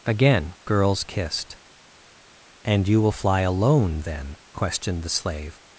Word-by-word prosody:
Again 115 - +3
girls 100 -1 +2
kissed. - - -5 1.1
"And 100 -3 +1
you 110 +1 +5
will 110 0 +3
fly 95 -2 0
alone, 95 - +2
then?" 75 -3 -9 0.2
questioned 85 -2 -3
the 85 - -8
slave. 75 -4 -4
95 Hz, 125 wpm, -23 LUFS, 85-105 Hz, 1.1 s, you